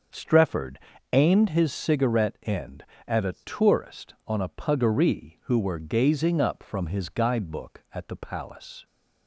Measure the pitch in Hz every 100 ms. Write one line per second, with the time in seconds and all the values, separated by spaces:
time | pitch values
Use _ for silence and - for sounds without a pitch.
0 | _ - - 160 160 - 67 69 - -
1 | _ 127 156 196 214 160 160 - - 147
2 | 127 113 107 _ - 95 67 71 - -
3 | - 113 95 - - - 214 120 - -
4 | - - - 107 95 - - 147 117 110
5 | 165 101 80 _ - 120 98 82 78 113
6 | 139 151 165 170 110 - - 101 82 98
7 | 90 - 117 123 85 78 64 - _ 90
8 | - 92 - 87 - - - - - _
9 | _ _